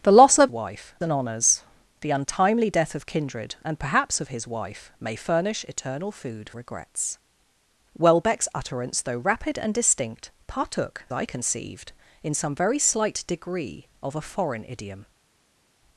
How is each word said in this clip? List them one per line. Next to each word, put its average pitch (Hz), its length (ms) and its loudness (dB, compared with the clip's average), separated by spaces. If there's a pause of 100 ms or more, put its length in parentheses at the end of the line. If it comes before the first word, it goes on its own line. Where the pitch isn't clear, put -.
The 202 80 6
loss 247 280 12
of 180 100 8
wife 110 540 -8
and 165 100 0
honours; 120 520 0 (360)
the 151 120 -2
untimely 196 580 2
death 165 240 0
of - 140 -8
kindred, 131 560 -4
and 156 160 -6
perhaps 202 400 0
of 151 80 -6
his 117 180 -8
wife, 110 540 -8
may 113 160 -6
furnish 175 520 0
eternal 151 440 -6
food 113 420 -10
regrets. - 640 -8 (800)
Welbeck's 170 560 4
utterance, 127 480 -6
though 120 160 -4
rapid 208 400 -2
and 214 160 -4
distinct, - 580 -2 (160)
partook, - 640 -6
I 135 140 -2
conceived, 104 680 -8 (300)
in 151 120 -2
some 143 200 -2
very 214 240 0
slight - 480 0
degree 170 600 -6 (160)
of 139 120 -6
a 156 60 -2
foreign 135 440 -4
idiom. 101 420 -12 (920)